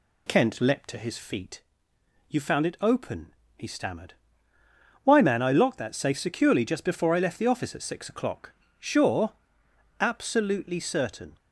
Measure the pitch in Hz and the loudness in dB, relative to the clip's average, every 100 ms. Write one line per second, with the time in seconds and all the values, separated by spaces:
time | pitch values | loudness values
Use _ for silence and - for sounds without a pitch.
0 | _ _ - 196 117 - 123 139 - 110 | _ _ 0 2 2 2 0 0 -6 -10
1 | 113 - - 110 90 - _ _ _ _ | -10 -10 -10 -10 -10 -18 _ _ _ _
2 | _ _ _ 147 139 147 165 - 208 240 | _ _ _ -6 -2 0 0 0 0 0
3 | - 87 80 _ _ _ 110 - 101 85 | -2 -12 -12 _ _ _ -14 -8 -10 -10
4 | 85 _ _ _ _ _ _ _ _ _ | -16 _ _ _ _ _ _ _ _ _
5 | - 190 170 117 131 139 240 - 113 - | 6 8 6 4 4 4 2 0 -10 -4
6 | 139 139 - - 294 160 113 160 - 170 | -2 -2 -6 0 2 4 2 -2 -4 -2
7 | 165 175 180 - 233 247 113 - - - | 0 2 0 -2 -2 0 -4 -8 -10 -12
8 | - - 120 - - _ _ _ - 294 | -12 -8 -6 -6 -14 _ _ _ 0 4
9 | 247 123 214 _ _ _ _ _ _ _ | 4 2 -2 _ _ _ _ _ _ _
10 | 214 226 - 226 208 202 - 175 - 165 | -4 -4 -4 -2 0 -4 -4 -8 -4 -4
11 | 120 - 80 82 _ | -4 -6 -18 -18 _